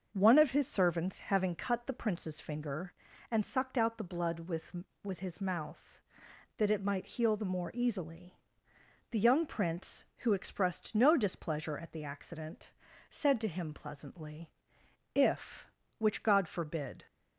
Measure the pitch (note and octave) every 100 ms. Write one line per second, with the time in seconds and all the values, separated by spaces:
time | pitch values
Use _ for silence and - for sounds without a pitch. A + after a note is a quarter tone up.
0 | _ G3 G3+ C#4+ D4+ C#4+ C4+ - F3+ E3
1 | F3+ - - G3 F3+ E3+ - A#3+ - B3
2 | A3+ E3+ - - - D3+ D3 C#3+ F#3 _
3 | - - - A3 - C4 C4 B3 A3+ A3+
4 | F#3 F3 E3+ E3 E3 E3 - F3 - _
5 | G3+ F#3 F#3+ - F#3+ F3 D3+ - - -
6 | _ - - - - - G3+ G#3+ G3 G3
7 | - - A3+ G#3+ F#3+ F3+ F3 A#3 B3 G#3+
8 | D#3+ E3 F3+ _ _ _ _ _ _ _
9 | _ A3+ A3+ C#4+ D#4+ - E3+ F3 - -
10 | - _ A#3+ G3 - - F#3 - - G#3
11 | C4 E4 G#3 - - D3+ D#3 D3 E3 D#3+
12 | D3 C#3+ - D3+ D#3 - - _ - -
13 | - - D4 B3 A3 D#3+ D#3+ D3 - C#3+
14 | D3 - D3+ D3+ E3+ _ _ _ _ _
15 | _ - B3+ C#3 - - - _ _ _
16 | A3 - - G3 F#3 - D3+ D#3 C3+ F#2
17 | - _ _